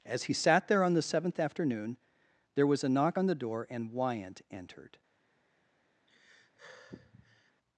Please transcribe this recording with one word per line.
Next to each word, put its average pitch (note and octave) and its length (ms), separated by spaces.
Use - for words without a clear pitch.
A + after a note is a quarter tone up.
As A#2+ 180
he C#3 100
sat E3+ 340
there G3+ 160
on F3+ 100
the E3 80
seventh E3+ 380
afternoon B2+ 580
there C#3+ 120
was C#3+ 160
a C#3 60
knock C#3+ 300
on F#3+ 100
the F3+ 80
door A#2 340
and A#2 240
Wyant A#2 480
entered. - 460